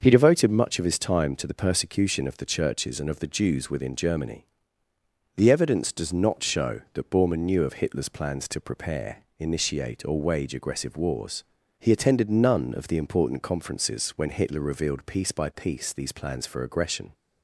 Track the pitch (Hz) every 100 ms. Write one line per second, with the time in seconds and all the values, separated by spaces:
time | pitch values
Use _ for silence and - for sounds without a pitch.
0 | - 120 147 175 110 107 120 - 87 -
1 | - 90 73 67 - - 95 87 - -
2 | 101 - 67 - - - 78 - - 64
3 | 73 73 76 - 101 69 - 71 65 67
4 | 85 82 60 55 _ _ _ _ _ _
5 | _ _ _ - 110 151 160 101 - -
6 | 80 87 104 - - - 64 53 - -
7 | - 92 90 82 87 95 69 - - 67
8 | 69 - 73 69 - 78 - - 87 76
9 | 52 - _ _ 80 82 - 73 62 57
10 | - 78 78 78 69 65 - 69 64 76
11 | 85 62 50 - _ _ _ _ 113 107
12 | 139 131 107 110 123 107 62 - - 82
13 | 73 90 73 67 - 87 - - - 55
14 | - - 76 73 98 76 71 69 76 69
15 | - 95 92 - 76 - - 67 - -
16 | 67 - 73 65 - 64 64 82 82 -
17 | 50 - _ _